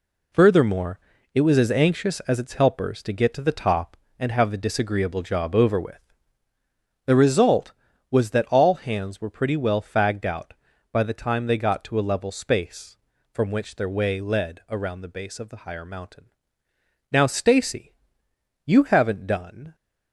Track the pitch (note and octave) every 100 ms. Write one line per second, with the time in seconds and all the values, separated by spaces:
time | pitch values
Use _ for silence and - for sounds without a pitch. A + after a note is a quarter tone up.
0 | _ _ _ - F#3+ F3+ A#2 F#2 F2 F#2
1 | _ _ _ - D#3 C#3 A2+ A2+ D#3+ E3+
2 | G3 - - A#2+ A#2+ - C3+ - F#2 G#2
3 | - G2 A#2+ - C#3+ - - E2+ E2+ _
4 | _ _ B2 A#2 A2 G2+ G#2 - G#2+ G2+
5 | F#2+ F#2 E2+ F#2 E2 G2+ A#2+ G2 F#2 -
6 | _ _ _ _ _ _ _ _ _ _
7 | - C3 C#3 C#3 A#3+ B2 - _ _ _
8 | _ C3 A2 A#2+ - B2+ E3 F3+ C3 G#2+
9 | G2 G2 G#2+ - C3 D3+ A#2+ G#2 - -
10 | G#2 G2+ G2+ E2 - _ _ _ _ A#2
11 | G#2+ A2 B2 A#2 A#2+ A#2 G#2+ G2 - A2
12 | G2+ G2 G2 - - A2 E2+ - - _
13 | _ _ _ - G2+ G#2 G#2 - G2 G2
14 | G2+ F#2+ G2+ G#2+ E2 E2 _ G#2+ F#2+ F2+
15 | F#2 F#2 G2 - G#2+ A2+ - E2+ F2 F#2+
16 | F2+ - F2+ _ _ _ _ _ _ _
17 | _ C#3 C#3+ - - C4 - - _ _
18 | _ _ _ _ _ _ - A3+ C#4 F3
19 | A2+ G2 F#2 G2 F2+ G#2 D#3 _ _ _
20 | _